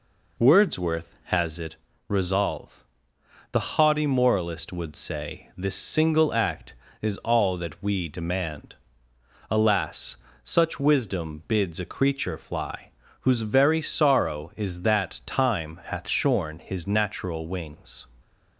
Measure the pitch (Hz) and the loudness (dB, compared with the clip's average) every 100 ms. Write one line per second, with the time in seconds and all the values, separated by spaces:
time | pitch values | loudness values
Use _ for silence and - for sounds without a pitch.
0 | _ _ _ _ 117 180 196 - 87 82 | _ _ _ _ 6 6 4 0 -2 -2
1 | - - - 90 82 78 80 - _ _ | -6 -20 -2 -2 -2 -4 -8 -10 _ _
2 | _ 101 87 95 95 78 - - _ _ | _ 0 2 2 0 -2 -10 -20 _ _
3 | _ _ _ - _ 117 - - 156 151 | _ _ _ -20 _ -4 -2 2 2 4
4 | 151 127 123 101 85 80 - 87 82 - | 2 4 4 4 0 -6 -6 -6 -6 -6
5 | - 78 76 80 - - 92 - - - | -6 -6 -6 -10 -16 -6 -4 -2 0 2
6 | 160 156 156 117 95 - - - - _ | 2 4 2 2 0 -4 -12 -18 -20 _
7 | 110 101 - 120 98 92 85 - 101 98 | -4 -4 2 2 4 0 -6 -4 -2 -2
8 | 82 85 85 92 85 76 - - _ _ | -2 -4 -2 -2 -2 -6 -14 -20 _ _
9 | _ _ _ _ - 110 110 98 78 - | _ _ _ _ -2 2 4 2 0 -6
10 | - - - - - - 165 - 139 147 | -8 -12 -20 -18 0 2 2 2 2 2
11 | 107 92 80 78 - 107 95 82 87 - | 2 -4 -4 -8 -2 0 0 -4 -8 0
12 | 139 139 92 80 - 82 76 - - _ | 0 0 -6 -6 -6 -4 -4 -8 -14 _
13 | _ _ 131 120 110 131 147 160 156 - | _ _ 0 0 2 2 4 2 -2 2
14 | 147 131 85 76 78 - 101 87 104 107 | 4 4 2 -4 -8 -4 -4 0 0 0
15 | 95 - - - 131 95 78 87 - 90 | 0 -8 -6 0 2 0 -4 -10 -8 -8
16 | - - 143 120 78 78 - 90 85 107 | -6 -2 0 0 -2 -8 -6 -4 0 0
17 | 104 - 92 82 82 90 80 73 - - | 0 -4 -4 -4 -4 -4 -6 -10 -12 -14
18 | - - _ _ _ | -16 -20 _ _ _